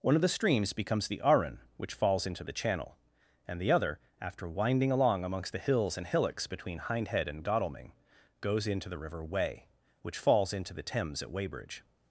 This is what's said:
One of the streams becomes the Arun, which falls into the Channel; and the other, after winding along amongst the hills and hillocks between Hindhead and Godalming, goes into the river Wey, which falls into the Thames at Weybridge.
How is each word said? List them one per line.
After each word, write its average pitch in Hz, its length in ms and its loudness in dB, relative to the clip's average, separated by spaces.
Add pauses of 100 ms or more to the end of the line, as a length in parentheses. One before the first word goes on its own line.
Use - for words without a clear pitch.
One 135 140 6
of 160 80 4
the 180 120 2
streams 123 380 2
becomes - 340 -2
the - 140 -4
Arun, 95 380 4 (180)
which - 160 -6
falls 98 320 2
into 87 180 -4
the - 100 -8
Channel; 95 440 -2 (500)
and 87 140 -6
the 101 100 2
other, 90 280 2 (200)
after - 280 -8
winding 123 440 2
along 123 320 4
amongst 92 280 -4
the - 80 -6
hills 113 360 2
and 90 120 -6
hillocks 135 400 0
between 90 320 -8
Hindhead 107 480 -2
and 76 160 -8
Godalming, 85 480 -2 (500)
goes 104 240 0
into 98 240 -2
the 90 80 -6
river 80 260 -8
Wey, 80 440 -2 (340)
which - 160 -6
falls 107 360 4
into 92 200 -6
the 85 80 -8
Thames 82 400 -4
at 55 80 -8
Weybridge. 80 540 -6 (260)